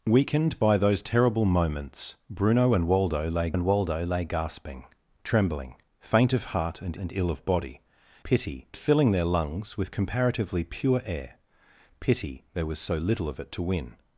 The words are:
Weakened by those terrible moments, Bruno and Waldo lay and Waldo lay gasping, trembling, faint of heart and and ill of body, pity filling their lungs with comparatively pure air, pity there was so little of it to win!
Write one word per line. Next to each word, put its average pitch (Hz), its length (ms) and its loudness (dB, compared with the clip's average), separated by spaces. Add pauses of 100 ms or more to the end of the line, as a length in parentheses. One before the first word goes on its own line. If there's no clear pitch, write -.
Weakened 143 500 2
by 107 200 4
those 101 260 2
terrible 117 420 2
moments, 80 680 0 (120)
Bruno 117 460 2
and 87 140 2
Waldo 82 420 2
lay 85 220 0
and 87 140 0
Waldo 87 400 0
lay 87 200 -2
gasping, 78 580 -6 (400)
trembling, 80 540 0 (240)
faint 123 320 2
of 120 140 -2
heart 85 340 -4
and 92 160 -8
and 90 160 -8
ill 90 160 0
of 78 160 -6
body, 85 360 -2 (440)
pity - 500 -2
filling 147 360 2
their 90 120 2
lungs 85 540 -2
with 95 120 -4
comparatively 98 760 -2
pure 127 400 -2
air, 73 320 -8 (640)
pity 76 420 -2 (100)
there 82 120 -2
was 78 120 -4
so 85 200 -2
little 82 320 -2
of 71 100 -8
it - 140 -10
to - 80 -6
win! 82 340 -4 (220)